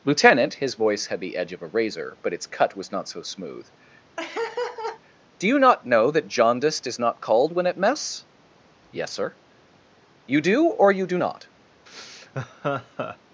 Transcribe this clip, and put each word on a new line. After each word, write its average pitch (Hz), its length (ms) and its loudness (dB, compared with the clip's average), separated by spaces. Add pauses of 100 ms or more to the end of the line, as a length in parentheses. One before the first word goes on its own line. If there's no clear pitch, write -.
"Lieutenant," 139 520 6
his 131 180 -4
voice 107 340 0
had 98 120 -6
the 92 160 -8
edge 90 180 -4
of 87 80 -14
a 85 60 -12
razor 87 560 -4
but 104 100 -2
its - 140 -8
cut - 280 0
was 95 160 -10
not 92 160 -6
so 87 140 -14
smooth, 71 460 -14 (1700)
"do - 80 -6
you 269 140 2
not 254 260 4
know 120 260 4
that 151 160 0
jaundiced 123 600 0
is - 100 -8
not 117 220 -2
called 127 320 2
when 175 160 -2
at - 100 -2
mess?" - 480 -2 (640)
"Yes, - 220 -8
sir." - 260 -6 (880)
"You 139 140 2
do, 214 260 4
or 202 280 6
you 190 120 0
do 180 120 -2
not?" 127 320 -4 (1900)